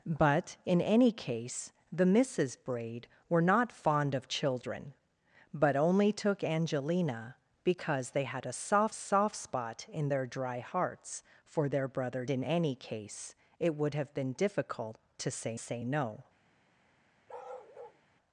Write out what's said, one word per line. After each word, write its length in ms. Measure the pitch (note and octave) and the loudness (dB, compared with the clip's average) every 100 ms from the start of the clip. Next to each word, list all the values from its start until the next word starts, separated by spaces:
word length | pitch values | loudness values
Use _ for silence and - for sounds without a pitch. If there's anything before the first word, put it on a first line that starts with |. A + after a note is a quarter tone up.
But, 520 | - D#3 D3+ D3 - - | -4 4 4 4 -2 -10
in 160 | - F3 | 2 2
any 300 | D#3+ A3 B3+ | 4 6 6
case, 600 | A3+ - A#2 B2 - - _ _ | 4 -6 -6 -6 -10 -12 _ _
the 160 | D#3+ F#3 | 2 4
Misses 480 | G#3 C4 - C#3 | 6 2 0 -2
Braid 520 | - - A#2+ A#2 A#2 - _ _ | -2 -6 -4 -4 -10 -12 _ _
were 120 | E3+ | 4
not 300 | E3+ G#3 A#3+ | 6 4 2
fond 440 | - D#3+ D3 C#3+ | 0 2 2 2
of 120 | C3+ - | -2 -4
children, 680 | - D3 B2+ A#2+ G#2+ C#3 - _ _ _ _ _ | -2 0 -2 -4 -8 -10 -18 _ _ _ _ _
but 220 | C#3+ D3 | 2 2
only 360 | C3+ E3 F#3+ G#3 | 4 4 4 4
took 320 | G#3 G#3 G3 | 2 -2 0
Angelina 920 | - D#3+ E3 D3+ C#3 F3 E3 A2+ A2+ - _ _ | -2 0 0 -2 0 0 0 -2 -10 -16 _ _
because 480 | - F3+ - C#3 B2 | -2 0 -2 -2 0
they 120 | C#3+ | -2
had 240 | B2+ C3 B2+ | -2 -6 -8
a 60 | |
soft 420 | - - G#3 G#3+ | -10 2 2 2
soft 440 | - - G3 G#3 | -2 0 2 2
spot 500 | - - C3 A2+ A2+ - | -2 -6 -6 -4 -10 -10
in 200 | F3 C#3+ | -4 0
their 180 | C#3 | 0
dry 340 | B2+ C3+ B2+ B2 | -2 -4 -4 -6
hearts 640 | A#2 F3+ C#3+ - - - _ - | -4 -2 -2 -4 -14 -14 _ -20
for 220 | _ - C#3+ | _ 0 2
their 220 | C#3 C3+ | 0 0
brother 360 | C3+ B2 B2+ B2 | -2 -4 -4 -2
In 140 | C3 | -2
any 320 | C3 E3+ D#3+ B2+ | 0 2 2 -2
case 580 | - A2+ G#2 - - - _ _ | -8 -10 -8 -14 -16 -18 _ _
it 160 | E3+ | 0
would 200 | D3 D3 | 2 0
have 200 | D3 C#3+ | 0 -4
been 200 | - C3 | -2 -4
difficult 640 | B2 G3+ - - - A2+ A2+ _ - | 0 0 0 -4 -6 -8 -10 _ -6
to 140 | C#3+ | -6
say 280 | - C3 A2+ | -4 -6 -8
say 260 | - A#2+ | -6 -6
no. 400 | A#2+ D3 A#2+ G#2+ - _ _ _ _ _ _ _ _ _ _ - - - - - - _ _ _ _ | -2 -2 -2 -6 -18 _ _ _ _ _ _ _ _ _ _ -18 -14 -16 -16 -18 -20 _ _ _ _